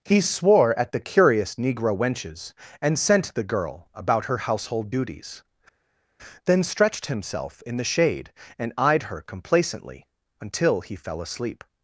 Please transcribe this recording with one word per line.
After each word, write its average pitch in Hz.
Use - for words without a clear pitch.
He 202
swore 170
at 123
the 120
curious 113
negro 113
wenches 104
and 151
sent 202
the 117
girl 90
about 110
her 127
household 110
duties, -
then 180
stretched -
himself 95
in 120
the 123
shade 107
and 113
eyed 147
her -
complacently 95
until 107
he 98
fell 82
asleep. 110